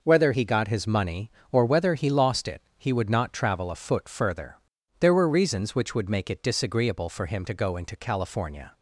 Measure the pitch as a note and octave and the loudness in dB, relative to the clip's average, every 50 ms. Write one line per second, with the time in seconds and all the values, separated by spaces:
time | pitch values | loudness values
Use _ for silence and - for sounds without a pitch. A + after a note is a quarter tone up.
0 | _ D#3+ D#3+ D#3+ D#3+ C#3+ A2+ C3 A#2 F#2+ A#2 G#2+ A2 G2+ A2+ G#2 - A2 G#2+ G#2+ | _ 6 6 6 6 4 4 2 0 2 2 0 2 0 -2 -2 0 0 0 0
1 | G2 E2+ E2 F2+ G#2 - _ - _ _ - B2+ A#2+ A#2 C#3+ E3+ E3+ F#3 E3 C3+ | 0 0 -4 -8 -10 -12 _ -20 _ _ 2 2 4 4 2 2 2 2 0 0
2 | D3+ C#3 C#3+ C#3+ C3 C3 A#2+ - - - D2+ - _ _ _ _ - C3+ B2+ A#2+ | 0 0 2 4 4 2 2 -2 -6 -6 -10 -10 _ _ _ _ -2 0 0 0
3 | A2 G2 A2+ A#2 B2 - - - - A2 F#2+ F2 F#2 F2 E2+ - - - C3 G2+ | 2 2 0 0 0 -2 -4 -2 -2 -2 0 -2 -4 -6 -6 -10 -4 -2 -2 -2
4 | _ - - - B2 G2 E2+ E2 D2 - - _ _ _ _ _ _ _ _ _ | _ -8 -6 -2 -2 -2 -2 -4 -10 -14 -16 _ _ _ _ _ _ _ _ _
5 | E3 F3 F3 F#3 F3+ D#3+ D3 F3+ G3 E3 - F#2+ G2+ A2 - C3 A#2 - - A#2+ | 4 4 6 6 4 4 4 2 2 2 0 -2 -4 -2 -2 -2 -2 0 -2 -4
6 | G2+ F2+ G#2+ G2 F#2 - - - - B2+ A2+ - - G2 - A2+ A#2+ A#2+ F#2+ - | -2 0 -2 -2 -2 -4 -8 -4 -2 -2 -2 -2 -4 -2 0 0 0 0 -2 -2
7 | F2 E2 - - G2 D#2 A2 G2 F2+ - G2+ - G#2+ F#2+ F2+ F2 F2 - - _ | -6 -6 -6 -8 -6 -4 -4 -6 -4 -6 -4 -2 -2 -2 -2 -4 -6 -8 -12 _
8 | - B2 A2 F#2+ F#2 - - A2 F2+ D#2 D2 C#2+ C2+ B1+ _ _ | -6 -4 -2 -2 -4 -4 -4 -6 -6 -6 -8 -12 -14 -16 _ _